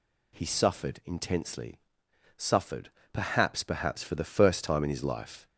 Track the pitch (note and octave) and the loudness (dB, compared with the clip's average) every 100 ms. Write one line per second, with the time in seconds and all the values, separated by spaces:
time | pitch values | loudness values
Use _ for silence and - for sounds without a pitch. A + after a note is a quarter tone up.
0 | _ _ _ - F2 - G#2 - C#2 - | _ _ _ -8 -4 2 2 2 -8 -8
1 | - F2 - F2+ - - A#1 - _ _ | -8 -8 -2 -2 -2 -10 -12 -14 _ _
2 | _ _ _ _ - G#2 - C2 - _ | _ _ _ _ 2 2 2 -12 -12 _
3 | _ - F#2+ - G2 - - E2+ D#2 - | _ -6 -2 0 0 -2 -6 -2 -2 -4
4 | - D#2 D#2 - G2 F2 - D2+ D2 C2+ | -6 -6 -4 6 6 6 0 0 0 -2
5 | C2+ A1+ A1 - _ | -4 -6 -8 -18 _